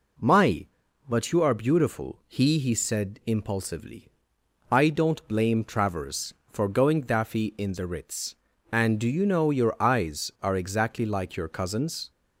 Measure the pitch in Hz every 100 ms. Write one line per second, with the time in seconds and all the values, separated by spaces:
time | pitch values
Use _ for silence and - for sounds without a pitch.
0 | _ _ 110 190 170 85 - _ _ _
1 | 135 117 - 170 156 107 117 165 139 -
2 | 65 - _ - 135 160 131 110 - 107
3 | 101 104 - 110 101 98 - 82 - 58
4 | _ _ _ _ _ _ _ 123 156 156
5 | 160 156 - 110 113 113 110 113 101 85
6 | 69 - - _ _ - 101 107 139 160
7 | 127 113 110 113 107 - 101 90 90 82
8 | - - - - _ _ _ 113 113 107
9 | 113 151 202 175 156 139 113 - 113 127
10 | 82 76 - _ 98 95 90 104 113 -
11 | 110 101 92 - 82 - 92 107 160 -
12 | - _ _ _